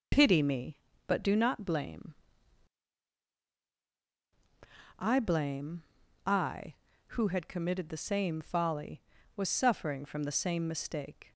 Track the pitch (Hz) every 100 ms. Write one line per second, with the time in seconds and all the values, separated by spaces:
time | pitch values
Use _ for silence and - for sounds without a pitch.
0 | _ - 285 165 143 131 135 - _ _
1 | - - 196 214 233 269 185 156 139 78
2 | - - _ _ _ _ _ _ _ _
3 | _ _ _ _ _ _ _ _ _ _
4 | _ _ _ _ _ _ - - - -
5 | 196 262 208 165 143 139 143 170 - _
6 | _ _ - 202 143 - - - _ _
7 | _ - 208 180 - 180 170 185 156 160
8 | - 202 190 160 - 170 170 151 - 156
9 | _ - - - 190 - 254 - 160 139
10 | 143 151 147 - 185 170 165 160 - 151
11 | 139 - -